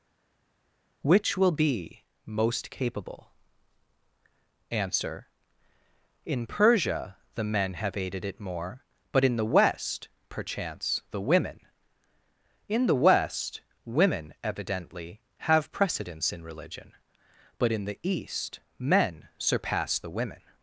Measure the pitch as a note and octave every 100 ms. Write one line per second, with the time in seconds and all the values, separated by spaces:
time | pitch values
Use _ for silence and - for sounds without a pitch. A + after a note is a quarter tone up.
0 | _ _ _ _ _ _ _ _ _ _
1 | C#3 E3+ - - F#3+ D3+ D3+ A2+ E2+ -
2 | _ _ - G#2+ A2+ - - - A#2+ -
3 | - - - _ _ _ _ _ _ _
4 | _ _ _ _ _ _ _ A2+ F#2+ -
5 | E2 E2 - _ _ _ _ _ _ _
6 | _ _ - C3 A#2 - G#3+ A#3 A2 D#2+
7 | D#2+ - _ - G#2+ G#2+ F#2+ F2+ G#2+ G2
8 | F#2 F#2+ G2 - G2 F2 F2 A#2 _ _
9 | _ C3+ C3 A#2 A2 D#3+ A3 - - -
10 | - _ _ - G2+ - E2+ E2+ - -
11 | _ G2+ G#2 F3 F2+ D#2 _ _ _ _
12 | _ _ _ _ _ _ - A3 B3 C3
13 | D#3+ C3 D#2+ - - - _ _ A#2 B2
14 | F#3+ F#2+ D#2 - A2 G#2 G2 F#2 F2 F2
15 | E2+ G2 _ _ - D#3+ - - G3 -
16 | F#2+ E2 - F2 E2 D#2 D2+ - - _
17 | _ _ _ _ _ _ A#2 A2 G2 G#2
18 | F#3+ E3+ F2 - - - _ _ B2+ F#3+
19 | A2 E2 - _ - A#2+ - F#2 D#2 -
20 | E2+ F#2 A#2+ D2 _ _